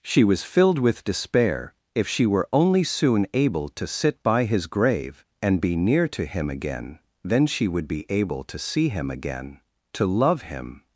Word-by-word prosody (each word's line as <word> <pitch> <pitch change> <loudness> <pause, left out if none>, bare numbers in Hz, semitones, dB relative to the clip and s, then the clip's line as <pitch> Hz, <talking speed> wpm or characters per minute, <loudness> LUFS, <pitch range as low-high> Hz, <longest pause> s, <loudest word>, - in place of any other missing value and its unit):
She - - +4
was 95 -5 +3
filled 185 -3 +4
with 120 -3 +1
despair. 100 - 0 0.2
If - - -1
she - - +1
were 100 -3 +1
only 185 +2 +4
soon 120 - +2
able 125 - 0
to - - -8
sit 150 -1 -1
by 115 +3 +3
his 105 -6 -1
grave 70 -4 -1 0.2
and 95 -3 +2
be 85 0 -1
near 125 - +3
to - - -5
him 75 - -5
again, 70 -3 -8 0.2
then 125 +6 +3
she 140 -7 0
would 85 -4 -4
be 75 0 -6
able 100 -9 -2
to - - -11
see 160 0 0
him 80 - -5
again, 65 +1 -9 0.3
to - - 0
love 130 - +2
him. 65 -3 -12
100 Hz, 185 wpm, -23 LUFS, -, 0.3 s, She